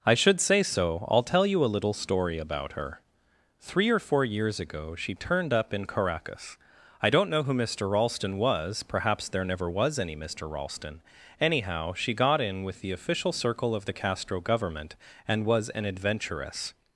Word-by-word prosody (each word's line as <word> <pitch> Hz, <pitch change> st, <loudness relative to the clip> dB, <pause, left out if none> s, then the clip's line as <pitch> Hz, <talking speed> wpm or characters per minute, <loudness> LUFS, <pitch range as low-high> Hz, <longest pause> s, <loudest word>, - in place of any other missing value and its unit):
"I 110 Hz, -, +7 dB
should 190 Hz, +8 st, +6 dB
say 195 Hz, +1 st, +6 dB
so. 85 Hz, -, 0 dB
I'll -, -, +6 dB
tell 180 Hz, +10 st, +4 dB
you 195 Hz, -6 st, +3 dB
a -, -, +3 dB
little 105 Hz, 0 st, 0 dB
story 95 Hz, -5 st, -1 dB
about 75 Hz, -3 st, -5 dB
her. -, -, -8 dB, 0.6 s
Three 195 Hz, +6 st, +2 dB
or 225 Hz, -, +5 dB
four 145 Hz, -6 st, +2 dB
years 110 Hz, -2 st, -2 dB
ago 80 Hz, -2 st, -8 dB
she 90 Hz, +4 st, -4 dB
turned 175 Hz, -, -1 dB
up 110 Hz, -2 st, +1 dB
in 100 Hz, -1 st, -4 dB
Caracas. -, -, -4 dB, 0.5 s
I -, -, +6 dB
don't 200 Hz, -, +5 dB
know 155 Hz, 0 st, +2 dB
who 140 Hz, 0 st, -1 dB
Mister 115 Hz, -4 st, -1 dB
Ralston 105 Hz, -1 st, 0 dB
was -, -, +1 dB
perhaps -, -, -1 dB
there 95 Hz, 0 st, -2 dB
never 90 Hz, -1 st, -3 dB
was 130 Hz, -, 0 dB
any 85 Hz, -8 st, -3 dB
Mister 80 Hz, 0 st, -8 dB
Ralston. 75 Hz, +1 st, -9 dB, 0.4 s
Anyhow, 95 Hz, -, +1 dB
she 115 Hz, +5 st, -1 dB
got 140 Hz, +6 st, +4 dB
in 95 Hz, -1 st, -3 dB
with 95 Hz, -1 st, -8 dB
the 95 Hz, -, -5 dB
official 170 Hz, -, -1 dB
circle 120 Hz, -6 st, -1 dB
of 100 Hz, -2 st, -6 dB
the -, -, -4 dB
Castro 95 Hz, -1 st, -3 dB
government 85 Hz, -8 st, -2 dB, 0.3 s
and 110 Hz, -1 st, +1 dB
was 115 Hz, -1 st, +2 dB
an 110 Hz, -1 st, -5 dB
adventuress. 100 Hz, +2 st, -3 dB
105 Hz, 185 wpm, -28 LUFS, 90-130 Hz, 0.6 s, I